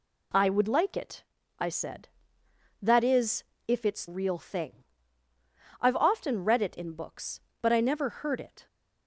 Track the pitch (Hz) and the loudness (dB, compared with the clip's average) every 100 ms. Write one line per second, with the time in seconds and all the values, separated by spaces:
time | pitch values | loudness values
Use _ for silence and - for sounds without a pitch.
0 | _ _ _ 196 196 196 208 269 392 175 | _ _ _ 2 2 2 2 2 0 -4
1 | - - _ _ _ _ 175 - 143 - | -10 -16 _ _ _ _ -6 -4 -8 -10
2 | - _ _ _ _ _ _ _ 202 233 | -18 _ _ _ _ _ _ _ 2 4
3 | 247 254 220 - - _ - 233 208 - | 6 4 2 -6 -10 _ -2 0 0 -4
4 | - 175 190 175 - 185 147 - _ _ | -10 -4 -2 -4 -4 -6 -6 -10 _ _
5 | _ _ _ _ _ _ - - 254 247 | _ _ _ _ _ _ -20 0 0 4
6 | 320 440 294 220 180 233 196 - 175 160 | 2 2 -2 -2 2 2 0 -4 -8 -8
7 | 156 - - - _ _ 233 233 233 302 | -12 -12 -14 -14 _ _ 2 2 2 0
8 | 269 - 302 247 123 - _ _ _ _ | -4 -4 -6 -6 -8 -18 _ _ _ _